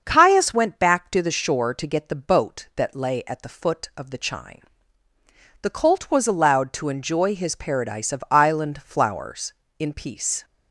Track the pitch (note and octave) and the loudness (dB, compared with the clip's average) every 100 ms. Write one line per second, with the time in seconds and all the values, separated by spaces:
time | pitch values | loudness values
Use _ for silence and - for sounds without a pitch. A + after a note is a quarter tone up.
0 | - D#4 F4+ G4 - A#3 A3+ - F3 F3 | 2 6 8 6 2 0 -2 0 2 2
1 | _ F#3+ E3+ - - C3 A#2 B2 D3+ D3+ | _ -2 -2 -4 -2 0 0 -4 -4 -4
2 | _ D3 - F3+ G#2 - - - B2+ C#3 | _ -10 2 2 2 -10 -14 -4 -4 -4
3 | C3 B2+ - - - - F3 D#3+ - - | -4 -4 -6 -12 -12 -4 -4 -4 -10 -14
4 | C3+ C3 - E2+ - - _ _ _ _ | -14 -10 -8 -10 -14 -20 _ _ _ _
5 | _ _ _ _ _ _ D4+ - D#4 F#4+ | _ _ _ _ _ _ -8 0 2 2
6 | - C#4+ A#3 F3+ D3+ C3+ C3 - D3+ C#3 | 2 0 0 2 4 4 0 -6 -6 -6
7 | C3 E3 G3 G3 F3 - - C3+ A2+ G#2 | -4 -2 -2 -2 -6 -6 -4 -4 -4 -6
8 | - - - D3 D3+ D#3 D3+ C#3+ _ - | -8 -8 2 4 6 2 -4 -8 _ 0
9 | A2+ F2+ A#1 - - _ _ _ D3+ D3 | 0 -2 -12 -12 -14 _ _ _ -8 -6
10 | D3 G#2 - - - _ _ | -14 -8 -6 -6 -10 _ _